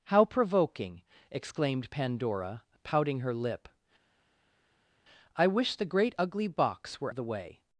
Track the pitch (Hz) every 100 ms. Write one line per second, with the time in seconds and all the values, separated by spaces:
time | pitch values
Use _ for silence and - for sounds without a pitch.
0 | - 202 214 254 208 196 160 - 98 87
1 | _ - _ 131 - - 143 131 117 147
2 | 131 120 120 98 92 113 _ _ - 151
3 | 147 135 127 117 120 107 - _ _ _
4 | _ _ _ _ _ _ _ _ _ _
5 | _ - _ - 180 202 254 - 190 185
6 | 233 - 180 202 214 160 127 92 - -
7 | 139 123 117 104 85 - _